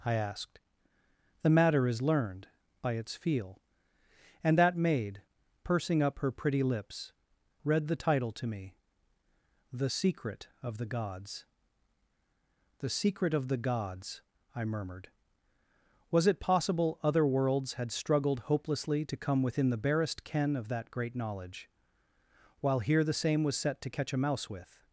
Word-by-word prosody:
I 120 -2 0
asked. 105 -3 -4 0.8
"The 160 - +6
matter 160 -5 +6
is 120 -1 -1
learned, 120 -10 0 0.3
by 125 -2 -1
its 115 0 -6
feel," 125 - -3 0.8
and 160 +1 +4
that 175 0 +7
maid, 120 -12 0 0.4
pursing 175 -3 +2
up 140 -1 0
her 135 -2 0
pretty 140 +2 0
lips, 125 -6 -3 0.5
read 155 +1 +2
the 165 - 0
title 135 -8 +1
to 120 +3 -7
me 95 -4 -9 1.0
"The 135 +1 -1
Secret 125 - -2 0.2
of 120 -4 -6
the 120 0 -5
Gods." 100 -4 -7 1.3
"The - - -4
Secret 190 -5 +1
of 135 -4 -1
the 135 - +1
Gods," 105 -6 -4 0.3
I 120 - -4
murmured. 95 -4 -6 1.0
"Was 170 +3 +5
it 200 -5 +5
possible 170 -3 +2
other 150 0 +4
worlds 135 -1 +1
had 120 -2 -6
struggled 140 +1 +1
hopelessly 150 +2 -1
to 140 - -6
come 135 -2 +1
within 130 +1 +2
the 120 - 0
barest 150 +6 0
ken 145 -2 0
of 120 -5 -5
that 115 -2 -5
great 120 0 -5
knowledge, 100 -6 -7 0.9
while 135 -2 +2
here 155 +8 +4
the 155 0 0
same 155 0 +2
was 140 -5 +1
set 145 -3 -1
to 130 - -7
catch 140 +2 -4
a 130 - 0
mouse 140 -2 -1
with?" 95 -4 -14
135 Hz, 150 wpm, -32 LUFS, 115-155 Hz, 1.3 s, that